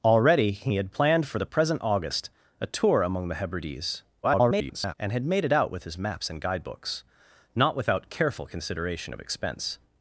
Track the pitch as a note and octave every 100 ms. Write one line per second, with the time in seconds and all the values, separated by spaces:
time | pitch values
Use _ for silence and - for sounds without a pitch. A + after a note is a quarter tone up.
0 | A2+ A2+ B2+ E3+ G#2+ G2+ C3+ G2 G2 -
1 | D3 E3 C#3+ - - - D#3+ D#3 A2 G2+
2 | D#2+ - - _ _ _ - - G#3+ C3
3 | F2+ F#2 F2+ D#2+ F#2 F2 D#2 C2+ E2+ -
4 | _ _ A#3+ D4 A#2+ G3+ C2+ - G2+ -
5 | G2+ A#2+ C#3 G3 D#3+ D3 A2+ F2+ E2+ E2+
6 | G#2 E2+ - D#2+ F2+ F#2 D2 - - -
7 | _ _ _ _ _ A#2 C#3 C3+ - F#2+
8 | - - D#3 - C#2+ F2 - E2+ F2 E2+
9 | - A#1+ - - E2+ - - - _ _